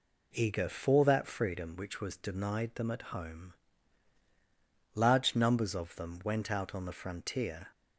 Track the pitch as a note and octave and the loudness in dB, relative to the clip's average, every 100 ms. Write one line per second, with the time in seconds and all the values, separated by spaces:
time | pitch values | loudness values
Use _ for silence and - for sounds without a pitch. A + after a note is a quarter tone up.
0 | _ _ _ - A2+ G#2 F2 - - C#3+ | _ _ _ -2 0 0 -4 -2 4 6
1 | C#3+ C3+ - - G#2 E2+ E2 E2+ G2+ - | 8 6 2 -2 -2 0 -6 -8 -8 -6
2 | G2 - - F#2+ G2+ G#2+ A#2 - A#2 A#2 | -6 -4 -6 -2 -2 -2 -2 -2 -4 -4
3 | - F#2 E2 D#2+ F2+ - _ _ _ _ | -6 -8 -8 -10 -14 -18 _ _ _ _
4 | _ _ _ _ _ _ _ _ _ G#2+ | _ _ _ _ _ _ _ _ _ 2
5 | A2+ C3 - A#2 A#2 A#2+ G#2 F#2 E2+ - | 6 6 4 4 4 4 2 -2 -6 -8
6 | E2+ F2 G#2 A2 G#2 G2+ F#2+ G2 F2+ E2+ | -8 -4 -2 -2 0 -2 -2 -4 -6 -6
7 | F#2 F2 - - G#2 D#2+ F2 _ _ | -8 -6 -6 -4 -4 -6 -14 _ _